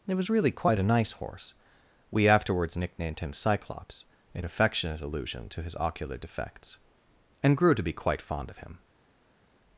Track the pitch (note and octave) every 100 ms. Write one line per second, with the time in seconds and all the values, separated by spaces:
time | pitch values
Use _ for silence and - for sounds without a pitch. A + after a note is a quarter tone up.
0 | - F#3 F#3 A3 D#3 - B2 G#2+ G2 A#2
1 | A2 - - - - _ _ _ _ _
2 | _ - G#2 G#2+ - F2+ E2 F2 F2 -
3 | E2 D#2+ D2+ - A2 G#2 - - - -
4 | - _ _ - E2+ - A2 - E2+ D#2
5 | D2 D2 A#1+ B1+ G#1+ - E2+ - E2 -
6 | D2 C2 - - - - - - _ _
7 | _ _ _ _ C#3 C#3+ F3 G#2+ E2 -
8 | - C#2+ - D2 C2 - - - _ _
9 | _ _ _ _ _ _ _